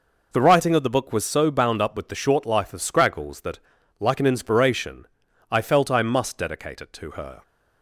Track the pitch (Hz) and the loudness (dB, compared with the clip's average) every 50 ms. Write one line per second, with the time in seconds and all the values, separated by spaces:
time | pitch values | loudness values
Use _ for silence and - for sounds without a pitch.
0 | _ _ _ _ _ _ - 123 123 165 180 170 - 170 165 156 135 123 113 135 | _ _ _ _ _ _ 0 4 6 6 6 6 4 2 0 2 0 2 -2 -2
1 | - - - 107 - - - 147 151 156 139 135 123 117 113 107 104 110 - 104 | -2 0 -4 -4 -4 0 0 0 0 2 2 0 0 0 2 0 -2 -2 -2 -8
2 | - - - - - 139 135 190 - 113 110 107 95 - - 90 - - - 165 | -10 -8 -10 -4 0 0 0 0 0 0 0 0 -2 -2 -8 -10 -10 -2 2 2
3 | 143 110 - 82 73 73 71 - _ 90 80 - _ _ _ _ _ _ _ _ | 2 2 0 -6 -12 -12 -12 -10 _ -10 -10 -10 _ _ _ _ _ _ _ _
4 | 101 117 135 - 143 139 127 117 - - 110 113 131 135 113 - - 71 65 64 | -2 -2 0 2 2 0 0 0 -2 0 2 4 4 2 0 -2 -8 -10 -14 -16
5 | - _ _ _ _ _ _ _ _ _ 113 113 110 - 156 143 135 - 131 120 | -20 _ _ _ _ _ _ _ _ _ -2 -2 0 2 2 2 2 2 0 0
6 | 113 113 120 131 117 - - - 90 80 78 - - 73 69 - 73 _ - - | 0 2 0 -2 -2 -4 -8 -8 -8 -8 -8 -10 -12 -14 -14 -14 -16 _ -16 -16
7 | - 76 - - 73 67 65 64 _ _ _ _ _ _ _ _ | -16 -12 -12 -12 -14 -14 -16 -20 _ _ _ _ _ _ _ _